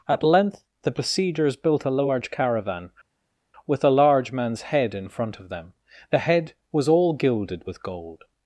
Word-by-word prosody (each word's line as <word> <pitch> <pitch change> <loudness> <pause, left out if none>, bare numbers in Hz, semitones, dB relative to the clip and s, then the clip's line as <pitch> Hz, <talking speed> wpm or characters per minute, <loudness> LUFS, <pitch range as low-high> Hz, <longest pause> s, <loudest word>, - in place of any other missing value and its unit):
At - - 0
length 185 +6 +4 0.2
the - - -1
besiegers 160 -7 -1
built 155 -3 0
a 135 - -1
large 135 -2 -1
caravan, 95 -8 -3 0.8
with 145 -2 -2
a 145 - +7
large 135 -3 +5
man's 120 -3 -4
head 130 -9 0
in 95 -1 -9
front; 110 0 -7
of 95 - -20
them 85 +1 -12 0.4
the - - +4
head 170 0 +1 0.2
was 150 -2 0
all 165 +1 +5
gilded 110 - -2
with 95 - -12
gold. 85 -4 -12
130 Hz, 170 wpm, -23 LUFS, 100-155 Hz, 0.8 s, a